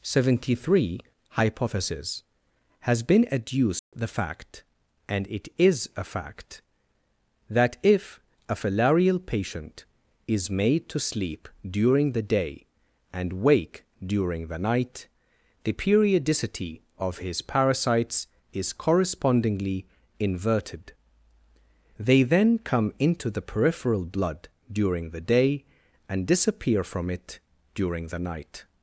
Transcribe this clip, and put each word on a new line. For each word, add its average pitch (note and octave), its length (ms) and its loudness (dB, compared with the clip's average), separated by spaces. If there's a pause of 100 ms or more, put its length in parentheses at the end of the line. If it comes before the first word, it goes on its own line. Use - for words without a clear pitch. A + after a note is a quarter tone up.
Seventy B2 560 0
three C#3+ 400 0 (300)
hypothesis G#2+ 920 -2 (580)
has A#2+ 220 0
been G3+ 280 4
adduced B2 680 -2
the A2+ 80 -4
fact, - 560 -8 (440)
and G2 200 -4
it G#2 200 -8 (120)
is F3 360 2
a - 80 -6
fact, - 600 -10 (840)
that A#2+ 360 2
if G3 360 2 (300)
a A2 60 0
filarial D#3+ 680 2
patient F2 600 -6 (420)
is G#2 220 0
made A2 400 0
to D3+ 100 -4
sleep F#2 480 -6 (220)
during B2+ 420 2
the A#2 100 -2
day F#2+ 420 -2 (480)
and F2+ 220 -4
wake A2 500 0 (200)
during F2+ 420 -2
the E2 120 -8
night, A#2 500 -2 (560)
the A2 100 -2
periodicity D#3 1080 0 (160)
of F#2 220 -4
his F2+ 220 -6
parasites B2+ 880 0 (240)
is F#2+ 200 -6
correspondingly A#2 1120 0 (360)
inverted; G2 720 -2 (1040)
they C3 240 6
then G#3 360 4
come A2 420 0
into D#3 280 0
the G2 120 -4
peripheral A2+ 640 0
blood F2 420 -4 (240)
during F2+ 400 0
the D#2+ 100 -10
day B2+ 440 2 (440)
and F#2+ 160 -2
disappear C3+ 600 0
from F2+ 260 -4
it - 300 -10 (340)
during E2+ 320 -2
the E2+ 120 -8
night. E2+ 440 -8 (200)